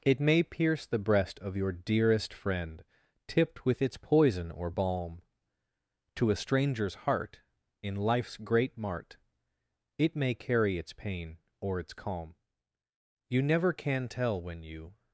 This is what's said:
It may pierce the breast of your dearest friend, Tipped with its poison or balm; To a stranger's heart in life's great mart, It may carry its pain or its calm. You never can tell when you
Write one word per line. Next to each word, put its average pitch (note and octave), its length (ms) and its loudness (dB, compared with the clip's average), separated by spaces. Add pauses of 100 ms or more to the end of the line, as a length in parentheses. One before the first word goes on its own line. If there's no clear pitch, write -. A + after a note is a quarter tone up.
It C3 180 4
may D3+ 220 4
pierce D#3+ 460 0
the A#2 120 0
breast G2+ 400 2
of F#2+ 160 -6
your F#2+ 160 0
dearest A2 640 2
friend, E2+ 500 -4 (440)
Tipped - 380 0
with B2+ 160 2
its C3 140 0
poison G#2 560 4
or E2 200 -6
balm; F2+ 520 -4 (920)
To A#2 140 2
a G2 80 2
stranger's C3 680 -2
heart - 380 -2 (400)
in G2+ 160 -6
life's A2+ 400 -2
great A#2 400 0
mart, G2 400 -6 (800)
It D#3 180 0
may C3 180 0
carry A2 440 2
its - 160 -10
pain E2+ 420 -8 (240)
or F#2+ 200 -2
its E2 120 -10
calm. E2+ 440 -8 (920)
You B2+ 140 2
never E3 320 2
can C3 340 -2
tell A#2 320 -2
when E2+ 240 -10
you D#2+ 300 -14 (200)